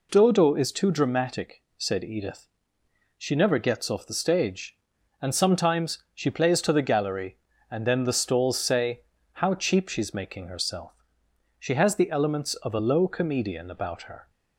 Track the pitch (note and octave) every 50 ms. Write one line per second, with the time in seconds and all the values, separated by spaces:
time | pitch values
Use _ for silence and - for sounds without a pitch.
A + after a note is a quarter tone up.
0 | _ _ - G3+ G#3+ A#3+ G#3+ G#3+ E3+ C#3+ D3 C#3+ C3+ - - - - G3 E3 D3
1 | D3 B2+ B2 B2+ B2+ B2 - - F2+ - - _ _ _ _ _ - - G#2+ F#2+
2 | F#2 F2 A2 G#2+ G2 F#2+ - - _ _ _ _ _ _ _ _ _ _ _ _
3 | _ _ _ _ - - D3 C#3+ F#3+ G#3+ D#3 B2 A2 B2+ A2 - - - A2 G2
4 | - - G#2 - - - E3 F#3 C#3+ G2+ F#2 - - - _ _ _ _ _ _
5 | _ _ _ _ C3 C3+ C3 - F#3+ F#3 F#3 F3 E3+ E3 E3 E3+ E3 D#3+ - -
6 | _ _ _ - - C#3 - - D#3+ E3+ F3 D#3+ - - D3+ D3 C3+ C3 A#2+ G#2+
7 | G2+ G2 F#2+ F#2+ F#2+ F#2 - _ _ _ _ _ _ _ A#2 A2 A2 A#2+ B2 C3
8 | B2+ B2 B2 - - - C3 B2 B2+ C3 B2 - - - C3+ B2 A#2+ A#2+ A#2 -
9 | _ _ _ _ _ _ _ - F3 G3 F#3 F#3 - - F#3 F#3+ F#3 - - -
10 | G#2+ - - G2+ F#2+ - - G2 F2+ E2+ F#2 F2 - - - F2 E2 - _ _
11 | _ _ _ _ _ _ _ _ _ _ _ _ - - C3 B2+ F3+ G#3 G3 -
12 | F3+ F3 D#3+ C#3+ D3 D3+ D3+ D3 - - - - - B2 G#2 G#2+ G#2+ A#2 C#3 E3
13 | F#3 F3+ - - F3 D#3+ C#3+ C3 A2 G#2 F2 E2 E2+ F2+ F2+ - G2 F2 E2 -
14 | - - - - - _ _ _ _ _ _